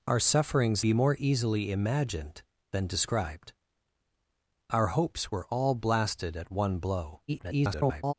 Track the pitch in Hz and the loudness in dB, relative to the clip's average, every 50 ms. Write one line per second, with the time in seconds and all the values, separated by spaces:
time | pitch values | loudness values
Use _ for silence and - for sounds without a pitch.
0 | _ - 123 120 - - - 147 147 - - 139 120 113 110 101 - 110 110 117 | _ 0 0 2 2 4 4 2 2 2 2 2 2 4 2 2 4 4 4 4
1 | 131 143 143 - 143 139 139 123 120 113 107 107 104 98 98 98 101 107 131 147 | 4 2 2 2 0 0 2 2 2 0 0 0 0 -2 -2 0 0 0 0 0
2 | 147 120 - 80 76 78 - - - _ _ _ _ _ - 98 95 87 - 90 | 0 -2 -2 -6 -6 -8 -12 -18 -20 _ _ _ _ _ -2 -2 -2 0 0 -2
3 | - - 117 110 95 80 73 - - - _ _ _ _ _ _ _ _ _ _ | -2 0 0 0 0 -2 -8 -12 -16 -20 _ _ _ _ _ _ _ _ _ _
4 | _ _ _ _ _ _ _ _ _ _ _ _ _ - - 113 110 101 - 147 | _ _ _ _ _ _ _ _ _ _ _ _ _ -2 0 2 2 2 2 0
5 | 175 - _ - - - - 92 - - 117 123 131 135 131 117 107 110 113 113 | 0 0 _ -8 -6 -6 -6 -6 -4 -4 -2 0 2 2 0 2 2 2 2 2
6 | 110 104 - - 95 87 80 82 82 - 92 98 104 98 92 85 82 92 95 90 | 2 0 -2 -4 -6 -6 -6 -6 -10 -4 -2 0 0 0 0 -2 -2 -2 -2 -2
7 | 85 80 - - _ - 147 - - - - 139 143 - - - 143 135 123 - | -4 -8 -14 -16 _ -8 -6 -6 -6 -4 0 0 2 2 2 0 0 0 0 0
8 | - 143 143 | -4 -4 -2